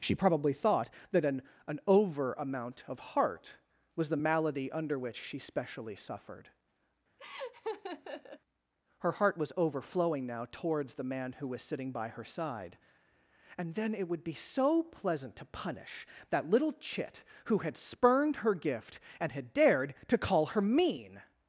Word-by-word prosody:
She - - +2
probably 165 -6 +4
thought 150 +10 +2 0.2
that 180 -4 +5
an 135 -3 0 0.2
an 150 -1 -5
over 180 -10 +5
amount 135 -4 -6
of - - -8
heart - - -1 0.4
was 165 -2 -1
the 160 - +1
malady 155 -3 +1
under 155 -3 -2
which 120 -2 -6
she - - -7
specially - - -7
suffered. - - -12 2.5
Her 175 -3 +2
heart 200 0 +3
was 150 -5 -3
overflowing 160 -2 0
now 120 -1 -6
towards 150 -4 -2
the 140 - -7
man 130 -1 -4
who 145 - -8
was 125 -1 -6
sitting 130 -4 -5
by 110 -3 -4
her 115 - -12
side. - - -6 0.8
And 170 -2 -5
then 220 0 -1
it 195 -4 -3
would 170 -2 -4
be 165 -2 -5
so 285 - +3
pleasant 170 - -4
to - - -13
punish - - -9 0.2
that - - +1
little 285 +8 +5
chit - - -6 0.2
who - - +4
had - - -4
spurned 270 +4 +4
her 220 -2 +3
gift 170 - -4 0.2
and - - -2
had 135 -3 -9
dared 200 - +6
to 235 - +5
call 160 -8 +3
her 215 - +1
mean! 280 - +2
155 Hz, 155 wpm, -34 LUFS, 135-200 Hz, 2.5 s, dared